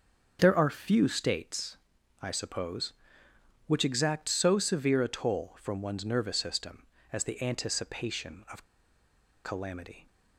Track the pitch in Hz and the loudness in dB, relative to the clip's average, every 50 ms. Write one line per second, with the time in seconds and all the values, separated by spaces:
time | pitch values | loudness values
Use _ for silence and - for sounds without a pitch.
0 | _ _ _ _ _ _ _ - 175 185 190 170 156 143 - - - - 202 226 | _ _ _ _ _ _ _ 6 6 8 8 8 4 2 2 -6 0 2 4 4
1 | 196 - - - - 131 98 78 - _ - - - - - _ _ _ _ _ | 4 2 0 -2 0 0 -2 -2 -4 _ -8 -8 -8 -10 -14 _ _ _ _ _
2 | _ _ _ _ - 98 85 - - - - - 90 85 90 110 - - - _ | _ _ _ _ -10 -6 -6 -6 -8 -6 -6 -6 -4 -4 -4 -4 -6 -6 -6 _
3 | _ _ - - - - _ _ _ - _ _ _ - 156 143 - 139 127 120 | _ _ -20 -20 -20 -20 _ _ _ -20 _ _ _ 0 2 2 2 0 2 2
4 | 151 156 156 151 - - - - - 175 190 208 196 - 190 151 127 139 135 131 | 2 2 0 -2 -4 -4 -2 4 4 4 4 4 2 0 -2 2 4 4 4 4
5 | 123 117 - - - 123 101 82 82 - - - - - 101 98 101 101 101 95 | 2 0 -2 -2 0 0 0 0 -4 -8 -16 -10 -6 -4 -4 -2 -2 -4 -4 -4
6 | 98 107 117 123 110 104 90 - - 87 - - - 87 87 - - _ _ _ | -2 0 0 0 0 0 -4 -4 -4 -2 -6 -6 -6 -8 -16 -16 -20 _ _ _
7 | _ _ - 104 - - - - 131 123 120 - - - - - - - - - | _ _ -6 -4 -4 -4 -4 -4 -4 -2 -2 -2 -4 -4 -4 -4 -4 -6 -8 -6
8 | - 113 - - - - 80 90 107 - - - _ _ _ _ _ _ _ _ | -6 -6 -6 -6 -10 -10 -14 -16 -16 -16 -18 -18 _ _ _ _ _ _ _ _
9 | _ _ _ _ _ _ _ _ _ - 95 92 98 95 92 87 85 - - - | _ _ _ _ _ _ _ _ _ -8 -6 -6 -6 -6 -8 -10 -12 -14 -18 -20
10 | - _ _ _ _ _ _ | -20 _ _ _ _ _ _